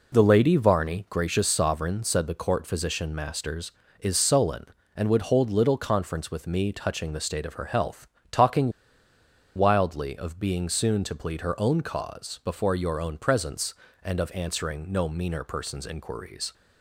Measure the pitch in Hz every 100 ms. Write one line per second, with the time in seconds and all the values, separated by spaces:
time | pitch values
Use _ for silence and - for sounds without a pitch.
0 | _ 117 104 107 135 180 107 87 80 90
1 | - 85 87 - 98 - 82 78 82 104
2 | 113 90 80 82 - 92 - 87 80 -
3 | 80 78 76 - 76 80 87 _ _ _
4 | 98 90 - 143 92 - - _ _ -
5 | 107 110 - 131 120 98 120 135 - 104
6 | 92 82 - 82 - 90 101 - 101 -
7 | 82 76 - 80 78 - 73 120 71 -
8 | - _ _ - 123 151 131 - _ _
9 | _ _ _ _ _ 92 98 104 90 78
10 | 69 - 82 87 98 87 87 - 113 107
11 | 92 85 82 80 87 - 107 160 - -
12 | - - - - - - 101 92 87 78
13 | 82 76 - 131 80 - - - - _
14 | 95 90 85 92 85 - 80 76 87 95
15 | 82 80 90 82 64 73 - 71 - 80
16 | - 60 - - - _ _ _